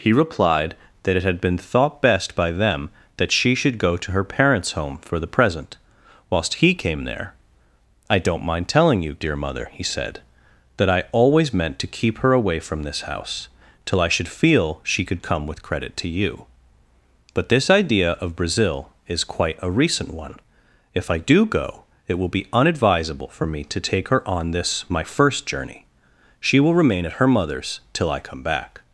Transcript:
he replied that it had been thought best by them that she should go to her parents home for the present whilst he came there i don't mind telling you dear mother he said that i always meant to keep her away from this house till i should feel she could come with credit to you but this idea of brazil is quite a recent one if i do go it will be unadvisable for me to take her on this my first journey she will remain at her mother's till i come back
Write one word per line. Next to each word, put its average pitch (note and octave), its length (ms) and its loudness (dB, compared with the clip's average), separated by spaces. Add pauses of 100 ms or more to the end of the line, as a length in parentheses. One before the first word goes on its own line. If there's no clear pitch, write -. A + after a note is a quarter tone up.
he A2 120 4
replied E2+ 600 2 (280)
that F#2 120 2
it F2+ 60 2
had F2+ 180 0
been F2+ 200 0
thought C3+ 420 0
best G#2 320 0
by E2+ 180 0
them E2+ 380 -2 (280)
that F2+ 140 -2
she - 220 2
should B2+ 240 0
go F2+ 200 0
to - 160 -8
her G2 100 0
parents C3+ 480 0
home C#2+ 280 -6
for - 200 -6
the D#2+ 80 -4
present F2 500 0 (540)
whilst E2+ 240 -2
he F3+ 180 4
came D#2+ 300 -4
there - 320 -10 (760)
i G#2+ 80 4
don't E2+ 340 0
mind F2 160 -2
telling D3 360 4
you D2+ 100 -6
dear D2+ 220 -4
mother C2+ 380 -6
he - 100 -12
said - 380 -6 (560)
that G2 120 2
i F2+ 220 2
always C#3 420 4
meant E2 240 -2
to - 200 -8
keep A2+ 280 0
her C3 80 4
away G2 260 0
from D#2+ 220 -6
this D2 200 -6
house - 460 -10 (380)
till F#2+ 160 2
i E2+ 80 2
should F2 180 -2
feel A2 560 2
she - 220 -2
could F2+ 160 -6
come D#2 240 -2
with D2 160 -10
credit C2 360 -6
to - 100 -8
you E2+ 380 -4 (920)
but - 160 -2
this C3 200 2
idea A#2+ 520 4
of F2 160 -6
brazil E2+ 560 0 (120)
is - 300 -6
quite E2 260 0
a F2+ 100 -4
recent G#2+ 420 0
one D#2 260 -14 (540)
if - 160 -4
i E2+ 80 2
do D#3 260 6
go E2+ 400 -4 (240)
it F2+ 100 0
will F#2 120 0
be - 240 -4
unadvisable F#2+ 720 2
for - 180 -6
me D2+ 200 -6
to - 160 -6
take - 260 -2
her - 180 0
on E2+ 260 -2
this - 360 -4
my E2 160 -2
first - 420 0
journey C3 400 -10 (540)
she - 180 2
will D#3+ 160 4
remain A#2 300 4
at D#2+ 160 -8
her C3 80 6
mother's E2 540 0 (100)
till E2+ 180 -2
i C#2 100 -2
come - 220 -14
back D#2 380 -4 (140)